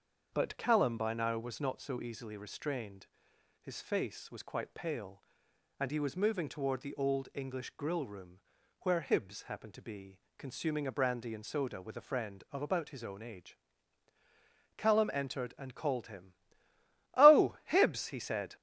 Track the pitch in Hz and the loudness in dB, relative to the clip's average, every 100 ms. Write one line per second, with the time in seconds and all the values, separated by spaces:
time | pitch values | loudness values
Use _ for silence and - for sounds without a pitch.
0 | _ _ _ 151 - - 220 220 131 113 | _ _ _ -2 -2 -2 2 4 4 2
1 | 110 113 113 113 120 - 143 - - 123 | -2 0 0 0 -4 -2 -4 -4 -6 -6
2 | 120 110 113 104 101 - 151 135 110 98 | -6 -8 -8 -10 -10 -6 -4 -4 -6 -12
3 | - _ _ _ _ _ - - - 202 | -20 _ _ _ _ _ -12 -12 -4 -2
4 | 123 - - 117 - 127 - - 165 135 | -2 -6 -14 -14 -6 -6 -6 -6 -6 -4
5 | 98 98 _ _ _ _ _ _ 131 151 | -6 -14 _ _ _ _ _ _ -2 0
6 | 147 175 214 196 151 - 135 131 139 - | -2 2 0 0 -4 -2 -2 -2 -4 -2
7 | 139 139 135 147 131 127 120 - 143 175 | 0 0 -2 -8 -6 -6 -8 -6 -4 -2
8 | 120 101 90 90 _ _ _ _ 180 175 | -4 -8 -12 -18 _ _ _ _ 0 0
9 | 143 180 98 - - 104 110 101 110 104 | 2 0 0 -14 -8 -8 -8 -12 -10 -10
10 | 98 98 _ - 135 - 160 151 139 120 | -10 -18 _ -12 -10 -4 -2 -2 -2 0
11 | 127 123 113 110 107 151 131 95 92 110 | 0 0 -4 -8 -4 -4 -2 -4 -8 -10
12 | - 131 107 98 - 139 143 180 151 131 | -4 -4 -4 -10 -10 -8 -2 -2 -2 -10
13 | 110 98 117 95 - - _ _ _ _ | -8 -8 -10 -12 -16 -20 _ _ _ _
14 | _ _ _ _ _ _ _ - 220 214 | _ _ _ _ _ _ _ 0 4 4
15 | 214 143 139 - 123 - 131 - 151 127 | 4 0 -4 -4 -6 -8 -12 -2 0 0
16 | 110 101 92 _ _ _ _ _ _ _ | -4 -14 -14 _ _ _ _ _ _ _
17 | _ - 294 285 131 - - 349 233 123 | _ 10 12 12 8 0 0 4 4 2
18 | - 131 - 110 95 - | -6 -6 -2 -2 -4 -8